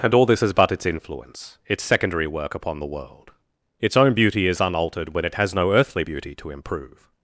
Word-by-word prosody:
And 115 Hz, 0 st, +3 dB
all 125 Hz, +1 st, +8 dB
this 115 Hz, -4 st, +3 dB
is 110 Hz, -3 st, +2 dB
but 95 Hz, -1 st, +5 dB
its -, -, -4 dB
influence, 80 Hz, -2 st, -8 dB
its -, -, -2 dB
secondary 80 Hz, -3 st, +1 dB
work 75 Hz, -, -7 dB
upon 75 Hz, -, -7 dB
the 75 Hz, -, -8 dB
world. 75 Hz, +1 st, -13 dB, 0.5 s
Its -, -, -1 dB
own 130 Hz, -1 st, +6 dB
beauty 105 Hz, -4 st, +3 dB
is 90 Hz, -2 st, -1 dB
unaltered 80 Hz, -3 st, -2 dB
when -, -, -2 dB
it 85 Hz, -, -4 dB
has 100 Hz, -2 st, 0 dB
no 90 Hz, -2 st, +1 dB
earthly -, -, +3 dB
beauty 70 Hz, -, -8 dB
to 80 Hz, -, -14 dB
improve. 70 Hz, -1 st, -11 dB
90 Hz, 215 wpm, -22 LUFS, 80-110 Hz, 0.5 s, all